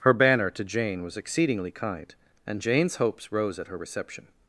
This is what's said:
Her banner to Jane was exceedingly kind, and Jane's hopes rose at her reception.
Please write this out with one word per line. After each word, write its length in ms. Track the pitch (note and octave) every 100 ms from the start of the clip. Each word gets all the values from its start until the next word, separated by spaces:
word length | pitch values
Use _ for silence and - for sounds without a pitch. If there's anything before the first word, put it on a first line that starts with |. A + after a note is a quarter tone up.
Her 120 | C3
banner 360 | A2+ C3 B2+ F#2+
to 140 | -
Jane 400 | G2 A2 A2 F#2
was 120 | F2
exceedingly 540 | G2+ - - E3 G#2+ F2+
kind, 440 | - A2 F2+ - - _ _ -
and 120 | G#2+
Jane's 360 | A2 C3 F3
hopes 360 | - A#2 - -
rose 280 | G#2+ G#2+ F2
at 80 | E2
her 100 | F2+
reception. 520 | E2+ G#2 - - - _